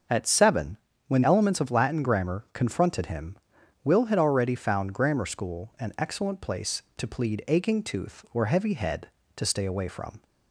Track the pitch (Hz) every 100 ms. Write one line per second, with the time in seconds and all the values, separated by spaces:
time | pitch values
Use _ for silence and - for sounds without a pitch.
0 | _ 117 - - 214 120 73 101 _ _
1 | _ 135 127 196 202 185 135 120 131 156
2 | 127 104 90 92 - - 120 - 175 -
3 | - 82 80 - _ _ _ _ 135 190
4 | 233 202 151 135 123 123 - 101 95 98
5 | 139 143 92 - 92 85 98 - 117 -
6 | - - 196 190 - 92 143 - _ -
7 | 117 - 117 107 - 165 180 220 214 98
8 | 90 - - 120 107 170 214 156 87 73
9 | - _ _ - 107 - 98 92 90 -
10 | - - _ _ _